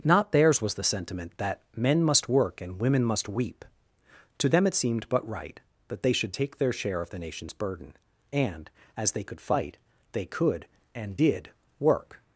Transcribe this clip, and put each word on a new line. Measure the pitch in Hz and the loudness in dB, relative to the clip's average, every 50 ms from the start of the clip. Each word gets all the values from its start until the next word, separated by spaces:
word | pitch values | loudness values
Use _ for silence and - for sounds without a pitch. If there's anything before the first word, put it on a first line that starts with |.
| - | 6
Not | 151 170 202 214 - | 6 4 4 4 4
theirs | - 147 156 160 147 - | 4 6 6 6 4 4
was | 110 104 - | 0 -4 -4
the | - 98 | -2 -2
sentiment | - - 98 87 - 92 90 85 85 _ | -2 -2 -2 -6 -6 -6 -8 -8 -10 _
that | - 104 98 95 - _ _ _ | -4 -4 -4 -4 -6 _ _ _
"men | 113 117 131 151 165 165 | -2 0 2 2 4 4
must | 156 143 - - | 4 2 2 2
work | - 120 143 117 90 - - | 2 2 2 2 2 -2 -10
and | 90 92 92 92 | -10 -10 -6 -2
women | 113 131 139 131 120 | 0 2 2 2 2
must | 117 110 101 - - | 0 0 -2 -4 -4
weep"; | 98 117 127 80 - _ - - _ _ _ _ _ _ _ _ - - _ _ _ _ | -4 -4 -4 -4 -8 _ -20 -20 _ _ _ _ _ _ _ _ -20 -20 _ _ _ _
to | - 135 | 2 4
them | 143 175 196 | 4 4 4
it | 190 - | 2 0
seemed | - - 120 117 113 107 _ | 0 -2 0 -2 -2 -2 _
but | 127 123 - | -2 -2 -2
right | 110 110 85 76 78 - - _ _ _ _ _ _ | -2 -8 -8 -8 -12 -14 -18 _ _ _ _ _ _
that | 113 - - | -8 -2 0
they | 131 123 | 0 2
should | - - 101 | 2 -2 -4
take | - - 139 143 - | -4 -4 -6 -6 -2
their | _ 143 127 | _ -2 -2
share | 117 - - 104 95 87 | -2 -2 -4 -4 -2 -4
of | 85 - | -4 -6
the | - 90 | -8 -10
nation's | 85 80 - - 80 82 - | -10 -10 -10 -10 -12 -14 -8
burden, | _ 107 95 95 85 80 78 - _ _ _ _ _ _ _ | _ -6 -6 -6 -10 -12 -18 -18 _ _ _ _ _ _ _
and, | - 143 135 104 80 80 76 - _ _ - _ _ | -2 0 0 0 -2 -10 -14 -18 _ _ -20 _ _
as | - 110 107 | -4 -4 -2
they | - 107 98 | -2 -4 -8
could | - 90 78 | -8 -12 -14
fight, | - - - 143 76 73 - _ _ _ _ _ _ _ - | -2 0 0 0 0 -4 -10 _ _ _ _ _ _ _ -6
they | 113 87 | -6 -6
could, | - - - 165 160 92 80 - _ _ _ _ _ _ | -6 -4 0 0 0 0 -2 -8 _ _ _ _ _ _
and | 120 107 101 95 | -10 -8 -8 0
did, | 90 156 156 - - - - _ _ _ _ _ _ | 2 2 2 2 0 -8 -14 _ _ _ _ _ _
work. | 139 151 139 - - _ - - _ _ _ | 2 2 2 2 -2 _ -20 -20 _ _ _